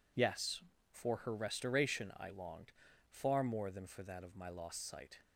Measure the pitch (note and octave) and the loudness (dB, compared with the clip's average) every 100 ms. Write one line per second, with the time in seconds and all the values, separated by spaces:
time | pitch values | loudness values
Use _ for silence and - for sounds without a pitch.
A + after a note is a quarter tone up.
0 | _ - A2+ - - - - _ _ - | _ 4 4 4 -4 -4 -10 _ _ -4
1 | A#2+ A2+ - G#2+ G#2+ - B2+ C3+ C#3+ - | 0 0 -2 -2 -2 0 2 4 4 2
2 | G2 - F#2 F#2+ F2 E2 - - - - | -4 -6 -8 -6 -8 -8 -12 -20 -20 -20
3 | _ - C3+ C#3 B2+ A2 G2+ F#2+ F#2 - | _ 0 4 4 4 2 0 -2 -8 -8
4 | F#2+ F2+ F2+ F#2+ F2+ F2 E2+ - - D2 | -6 -6 -8 -8 -6 -6 -6 -6 -6 -8
5 | C2+ - _ | -10 -16 _